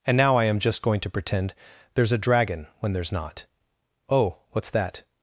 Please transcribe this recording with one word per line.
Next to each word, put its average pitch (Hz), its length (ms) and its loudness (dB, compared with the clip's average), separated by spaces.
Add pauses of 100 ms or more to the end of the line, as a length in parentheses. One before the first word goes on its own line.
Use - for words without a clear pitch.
And 127 120 2
now 135 180 4
I 117 100 2
am 107 140 2
just 110 220 0
going 107 200 0
to 98 80 -6
pretend 95 440 -2 (420)
there's 117 160 2
a 120 60 2
dragon 101 500 0 (120)
when 104 140 -4
there's 90 180 -4
not. 80 340 -8 (640)
Oh, 127 280 0 (140)
what's - 200 -4
that?" 95 320 -4 (200)